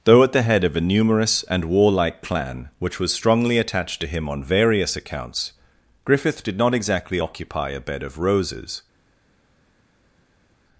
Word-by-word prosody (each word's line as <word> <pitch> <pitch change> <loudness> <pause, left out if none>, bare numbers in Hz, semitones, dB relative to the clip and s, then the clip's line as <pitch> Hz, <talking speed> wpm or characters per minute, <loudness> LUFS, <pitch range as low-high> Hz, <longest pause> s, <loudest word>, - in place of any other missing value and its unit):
Though 120 +3 +9
at 130 - +2
the 135 - +3
head 110 -5 +3
of 85 -3 0
a 85 - 0
numerous 110 +4 +3
and 90 -2 -2
warlike 95 -1 +2
clan 65 0 -6
which 90 - -5
was 90 -2 +1
strongly 115 +3 +3
attached 110 - -3
to - - -3
him 80 -2 -5
on 70 -1 -6
various 95 0 +2
accounts, 65 -4 -6 0.5
Griffith 140 +3 +1
did 105 -4 -6
not 120 +2 +2
exactly 95 -6 -1
occupy 80 -4 -6
a 70 -2 -9
bed - - -8
of - - -11
roses. 95 +1 -2
95 Hz, 155 wpm, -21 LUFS, 85-115 Hz, 0.5 s, Though